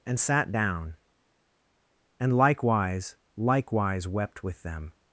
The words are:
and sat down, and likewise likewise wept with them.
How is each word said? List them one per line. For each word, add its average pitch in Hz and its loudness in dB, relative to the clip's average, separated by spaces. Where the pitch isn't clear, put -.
and 123 -2
sat 143 0
down, 90 -2
and 127 2
likewise 113 2
likewise 107 0
wept 101 -6
with 95 -6
them. 80 -10